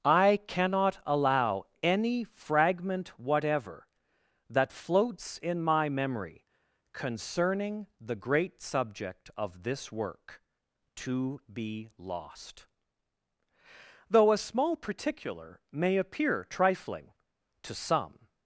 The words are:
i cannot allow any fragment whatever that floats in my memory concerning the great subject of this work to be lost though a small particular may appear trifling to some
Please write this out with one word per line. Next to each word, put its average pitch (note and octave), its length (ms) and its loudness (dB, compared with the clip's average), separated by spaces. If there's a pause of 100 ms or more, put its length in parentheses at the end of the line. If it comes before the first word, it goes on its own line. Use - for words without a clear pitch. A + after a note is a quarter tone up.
i F#3+ 440 6
cannot F#3+ 580 2
allow C3 600 2 (160)
any A3+ 400 2
fragment F3 960 0
whatever C#3+ 680 -2 (640)
that C3 220 2
floats G3+ 680 0
in E3+ 240 -4
my D#3 280 2
memory C3 540 -4 (480)
concerning F#3+ 920 -4 (140)
the A#2 160 -6
great C#3+ 440 -2
subject G#2+ 760 -6
of F2+ 240 -6
this B2+ 300 -6
work G#2+ 500 -8 (540)
to C3 440 -4 (120)
be A2 460 -8
lost F2 680 -12 (1400)
though G#3+ 220 8
a G#3 80 2
small D4+ 360 -2
particular F#2 840 -8 (100)
may F3+ 260 0
appear F#3+ 480 -2
trifling C3 680 -2 (480)
to - 140 -12
some - 520 -2 (180)